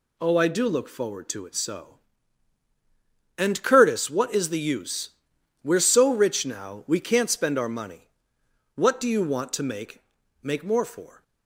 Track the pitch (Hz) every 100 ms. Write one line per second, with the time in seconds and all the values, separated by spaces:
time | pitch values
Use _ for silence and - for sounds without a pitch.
0 | _ _ 165 170 165 165 247 147 - -
1 | 117 98 87 107 90 - - 95 73 73
2 | _ _ _ _ _ _ _ _ _ _
3 | _ _ _ - 196 190 - 262 190 113
4 | - 156 254 208 165 165 151 123 87 -
5 | - _ _ _ _ _ 139 180 - 240
6 | 269 233 202 - 135 107 98 104 - 170
7 | - 233 226 - 156 139 117 117 104 85
8 | _ _ _ _ _ _ _ - 233 254
9 | 247 220 170 131 135 - 139 104 110 -
10 | _ _ _ _ 135 147 180 233 220 -
11 | 82 - _ _